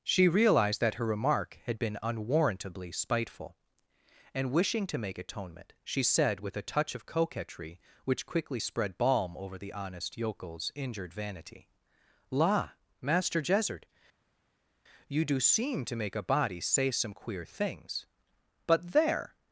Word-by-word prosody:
She 185 Hz, -1 st, +6 dB
realized 175 Hz, -, +5 dB
that 115 Hz, -2 st, +3 dB
her 120 Hz, -, -2 dB
remark 115 Hz, +7 st, 0 dB
had 120 Hz, -1 st, -2 dB
been 105 Hz, -2 st, -3 dB
unwarrantably 110 Hz, -, 0 dB
spiteful, 115 Hz, +4 st, -2 dB, 0.8 s
and 135 Hz, -1 st, -1 dB
wishing 195 Hz, -, +2 dB
to -, -, -3 dB
make 95 Hz, -5 st, -5 dB
atonement, 90 Hz, -2 st, -10 dB
she 135 Hz, -, -1 dB
said 105 Hz, -5 st, +4 dB
with 100 Hz, 0 st, -7 dB
a 100 Hz, -, -4 dB
touch 150 Hz, +1 st, -1 dB
of -, -, -9 dB
coquetry 90 Hz, -, -3 dB, 0.3 s
which 130 Hz, -1 st, 0 dB
quickly 145 Hz, -9 st, -2 dB
spread 95 Hz, -3 st, -2 dB
balm 100 Hz, -10 st, +2 dB
over 95 Hz, -1 st, -9 dB
the 100 Hz, +1 st, -10 dB
honest 95 Hz, -3 st, -6 dB
yokel's 95 Hz, -, -4 dB
injured 110 Hz, -, -6 dB
vanity: 105 Hz, -6 st, -9 dB, 0.6 s
"La! -, -, +3 dB, 0.3 s
Master 165 Hz, +3 st, +2 dB
Jezzard, 200 Hz, +8 st, +1 dB, 1.2 s
you 155 Hz, +3 st, +1 dB
do 140 Hz, -2 st, +2 dB
seem 235 Hz, -, +5 dB
to 120 Hz, -, -4 dB
make 105 Hz, -4 st, -3 dB
a -, -, -2 dB
body 90 Hz, -, +1 dB
say 135 Hz, +9 st, +4 dB
some 115 Hz, -4 st, 0 dB
queer 95 Hz, -5 st, -7 dB
things. -, -, -5 dB, 0.6 s
But 165 Hz, +1 st, +3 dB
there! 315 Hz, +1 st, +3 dB
115 Hz, 145 wpm, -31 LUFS, 100-150 Hz, 1.2 s, She